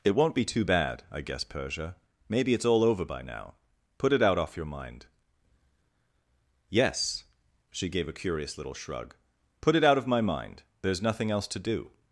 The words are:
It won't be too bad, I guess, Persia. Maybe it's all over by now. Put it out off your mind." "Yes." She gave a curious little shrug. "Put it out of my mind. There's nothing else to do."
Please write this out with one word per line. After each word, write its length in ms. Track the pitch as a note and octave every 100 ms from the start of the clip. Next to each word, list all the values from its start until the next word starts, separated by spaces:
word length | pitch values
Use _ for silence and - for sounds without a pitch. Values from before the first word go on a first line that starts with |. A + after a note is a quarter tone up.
It 120 | G2+
won't 200 | G2+ D#3
be 100 | C3
too 200 | A2 A#2+
bad, 400 | F#2 F2+ C#2+ A#1+ -
I 100 | D2
guess, 220 | C#2 C2
Persia. 520 | - D2 C2+ C2+ D#2+ F2 _ _ _
Maybe 260 | A2+ B2+
it's 120 | A#2 A#2+
all 180 | A2+
over 200 | A2+ G2+
by 180 | D#2+ C2
now. 340 | B1+ A1 G1+ _ _ _ _ _
Put 140 | C3+
it 100 | C3+
out 160 | G#2+ F2
off 180 | D#2+ -
your 100 | D#2
mind." 400 | C#2+ B1+ A#1 - _ _ _ _ _ _ _ _ _ _ _ _ _ _ _ _
"Yes." 540 | G2 B2 - - - _ _ _ _ _
She 180 | - F#2
gave 200 | F2+ D#2
a 40 |
curious 460 | - F#2 D#2+ C#2+ -
little 160 | C#2
shrug. 420 | C2 - B1+ A#1+ - _ _ _ _
"Put 160 | - D#3
it 80 |
out 140 | D3+ C#3
of 80 | B2
my 160 | A#2+
mind. 400 | G#2 D2 G#1 - _ _
There's 200 | F#2+ F#2
nothing 280 | A2 G#2+ A2
else 180 | G#2 -
to 120 | -
do." 300 | G2 G2+ - _ _